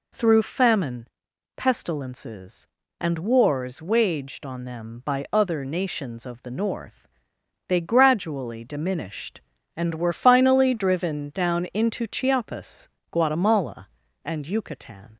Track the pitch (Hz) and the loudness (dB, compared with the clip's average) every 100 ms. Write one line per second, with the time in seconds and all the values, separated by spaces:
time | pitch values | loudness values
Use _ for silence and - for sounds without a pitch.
0 | _ - 233 220 - - 247 214 147 123 | _ 0 4 6 4 2 4 4 0 -4
1 | 113 _ _ _ _ - 262 240 - 151 | -10 _ _ _ _ -2 0 0 -2 -4
2 | 131 123 123 104 92 - - _ _ _ | -4 -8 -10 -10 -12 -16 -20 _ _ _
3 | 170 165 190 254 196 135 127 123 160 226 | -2 -2 2 4 4 2 -4 -10 -2 0
4 | 214 156 135 - 139 127 123 120 113 117 | 2 -2 -6 -10 -10 -8 -8 -10 -10 -8
5 | 143 139 - 214 185 156 135 165 190 - | -4 -4 0 0 0 -2 -4 -4 -4 -6
6 | 127 117 127 123 123 131 208 110 69 _ | -8 -8 -10 -12 -10 -4 -4 -4 -10 _
7 | _ _ _ _ _ _ _ 180 165 240 | _ _ _ _ _ _ _ -2 2 6
8 | 269 240 165 139 123 113 117 147 170 180 | 6 4 -2 -6 -6 -8 -6 -4 -2 -2
9 | 101 - - - _ _ _ - 170 160 | -6 -10 -14 -16 _ _ _ -4 -4 0
10 | 175 - 247 254 262 262 262 233 190 185 | -2 4 6 8 6 6 4 2 2 2
11 | 170 147 147 190 175 175 180 208 226 - | 0 -2 -4 -2 0 0 0 0 0 0
12 | 233 - 262 262 - 110 - - - _ | -6 -2 0 0 -2 -10 -10 -16 -18 _
13 | _ 170 156 160 202 220 135 - - _ | _ 0 2 2 2 2 0 -8 -18 _
14 | _ _ - 160 143 214 - - - 98 | _ _ -6 -6 -2 -4 -4 -12 -12 -16
15 | 98 | -16